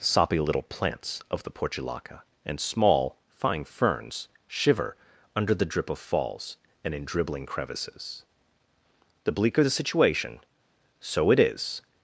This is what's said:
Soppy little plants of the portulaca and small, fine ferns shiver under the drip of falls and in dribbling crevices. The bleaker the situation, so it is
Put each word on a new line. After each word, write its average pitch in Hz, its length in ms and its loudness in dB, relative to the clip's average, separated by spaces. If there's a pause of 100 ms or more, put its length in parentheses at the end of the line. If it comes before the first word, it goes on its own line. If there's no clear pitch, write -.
Soppy 85 360 4
little 76 240 0
plants - 640 -6
of - 140 -4
the - 80 -12
portulaca - 680 -8 (220)
and 73 160 -6
small, 78 580 2 (120)
fine 78 340 -2
ferns 67 680 -2 (180)
shiver - 500 0 (380)
under 107 180 2
the 95 120 2
drip 80 260 -4
of 71 80 -4
falls 60 580 -4 (260)
and 78 120 -4
in 73 100 -6
dribbling 76 400 -2
crevices. - 800 -10 (1000)
The 107 60 2
bleaker 113 320 4
the 135 100 4
situation, 127 680 0 (640)
so 80 300 2
it 131 100 8
is - 400 0 (220)